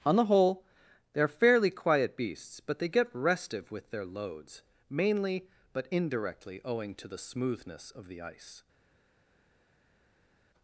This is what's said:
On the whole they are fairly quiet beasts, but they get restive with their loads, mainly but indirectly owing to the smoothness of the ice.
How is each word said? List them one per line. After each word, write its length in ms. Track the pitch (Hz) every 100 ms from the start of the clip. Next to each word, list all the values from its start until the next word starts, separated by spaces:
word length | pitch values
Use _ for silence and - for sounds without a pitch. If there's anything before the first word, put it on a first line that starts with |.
On 100 | 143
the 100 | 196
whole 380 | 214 202 185 190 _ _ _ _ _
they 80 | 143
are 60 | 147
fairly 420 | - 240 240 202
quiet 460 | - 170 147 123
beasts, 460 | - 113 78 - -
but 180 | - 147
they 80 | 170
get 260 | 240 240
restive 560 | 123 147 180 - 104 85
with 200 | 104 _
their 160 | 110
loads, 580 | 92 98 101 78 71 - _ _ _
mainly 580 | 143 202 208 196 185 185 _ _
but 160 | 131 -
indirectly 720 | 180 170 123 101 - 101 95
owing 300 | 127 117 104 92
to 120 | 101
the 100 | 92
smoothness 720 | - 123 127 113 - 80 -
of 180 | - 90
the 120 | 87
ice. 420 | 85 - - - _ _ _ _ _ _ _ _ _ _ _ _ _ _ _ _ _ _ _ _